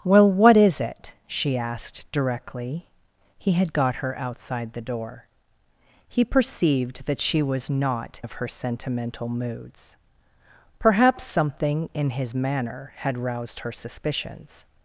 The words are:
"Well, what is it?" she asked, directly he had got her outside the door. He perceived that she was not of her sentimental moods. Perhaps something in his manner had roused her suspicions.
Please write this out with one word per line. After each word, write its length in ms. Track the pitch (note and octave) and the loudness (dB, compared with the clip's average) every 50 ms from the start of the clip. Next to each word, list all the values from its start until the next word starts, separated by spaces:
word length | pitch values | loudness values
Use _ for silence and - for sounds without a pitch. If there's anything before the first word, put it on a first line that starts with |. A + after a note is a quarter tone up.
| _ | _
"Well, 260 | F3+ G3 G#3 G#3 G3+ | 8 8 8 8 8
what 280 | F#3 F#3+ G#3+ A#3 A3+ | 6 8 8 10 10
is 240 | G#3+ G#3+ G3 D#3 - | 10 8 6 4 2
it?" 320 | B2 A2+ - - - - - _ _ | -4 -4 -4 -10 -14 -16 -16 _ _
she 300 | - - - - D3 C3 | -8 -6 -2 -2 0 0
asked, 540 | B2 A#2 A#2 A#2+ A#2 - - - - - _ | 0 -2 -4 -6 -6 -8 -10 -10 -12 -12 _
directly 760 | - D3 C3+ B2+ A#2+ A#2 _ - - B2 A#2+ B2 C#3 E3+ - _ _ _ _ _ _ _ _ _ _ | -2 0 0 0 -2 -4 _ -12 -10 -8 -6 -6 -6 -8 -10 _ _ _ _ _ _ _ _ _ _
he 160 | - - G3 F3 | -2 0 2 2
had 200 | F3 F#3+ E3 - | 2 2 2 2
got 220 | D3+ C3+ B2+ B2 | 2 2 2 0
her 200 | - - C3 C3 - | -2 -6 -6 -4 -4
outside 540 | C3+ B2+ A#2+ - - - B2+ A#2+ A#2 A2+ A2+ | -6 -8 -8 -10 -8 -6 -4 -4 -4 -6 -8
the 80 | B2 | -10
door. 440 | A2+ B2 B2 A2+ A2+ A2+ A#2 A#2 - _ _ _ _ _ _ _ _ _ _ _ _ _ _ _ _ | -6 -6 -6 -6 -6 -8 -12 -16 -20 _ _ _ _ _ _ _ _ _ _ _ _ _ _ _ _
He 160 | _ - B3 A#3+ | _ -2 -2 -2
perceived 840 | - - C4+ B3 - - - F3 D#3 C#3+ C3 B2+ B2 C3 - - | 2 2 2 2 2 -2 0 0 2 2 2 0 -4 -6 -8 -6
that 120 | - C#3+ - | -6 -4 -2
she 220 | - - - D#3 | -2 0 0 0
was 280 | D3+ C3+ C3 C3 - - | 0 0 -2 -4 -2 -2
not 520 | C#3 C3+ C#3 C3+ B2 A2+ A#2+ - - - | -2 0 0 0 -2 -4 -6 -10 -12 -12
of 120 | - A#2 | -12 -12
her 140 | - - B2 | -8 -8 -8
sentimental 800 | A#2 - - - B2 A#2+ A#2 - C3 B2 A#2+ A#2+ A#2+ - - A#2+ A#2 | -6 -6 -6 -4 -4 -4 -4 -4 -6 -4 -4 -4 -6 -6 -8 -6 -6
moods. 680 | A#2+ A#2+ B2 A#2+ A#2 A#2+ B2 B2 _ - - - - _ _ _ _ _ _ _ _ _ _ _ - - _ _ _ _ | -4 -4 -4 -6 -6 -8 -12 -16 _ -16 -16 -16 -16 _ _ _ _ _ _ _ _ _ _ _ -20 -20 _ _ _ _
Perhaps 440 | - A3+ G3 G3+ B3 B3+ B3+ - | 4 4 6 6 4 4 4 2
something 680 | - - - F3 D3+ D3 - - D#3 D3 D3 D#3 E3 - - | -10 -2 0 0 0 0 -2 -2 -2 0 0 -2 -4 -4 -4
in 160 | D3 D3 C#3 | -2 -2 -2
his 240 | A#2 C3+ C3 A#2 A#2+ | -2 -2 -6 -4 -2
manner 580 | C3 C3 C3+ C#3 C3+ A#2+ A#2 A#2+ C3+ C#3 - - | -2 -2 0 -2 -2 -4 -6 -8 -12 -14 -16 -16
had 200 | - - C#3+ B2+ | -6 -4 -4 -4
roused 440 | B2 A#2+ B2+ A#2+ A#2+ A#2+ - - - | -2 -4 -4 -4 -4 -6 -8 -10 -8
her 120 | - A#2+ | -8 -8
suspicions. 960 | A2+ - - A#2+ - - - D3+ C#3+ - - - - - - - - - - _ _ _ | -8 -6 -8 -8 -10 -4 -4 -4 -4 -4 -6 -8 -14 -14 -16 -16 -16 -16 -16 _ _ _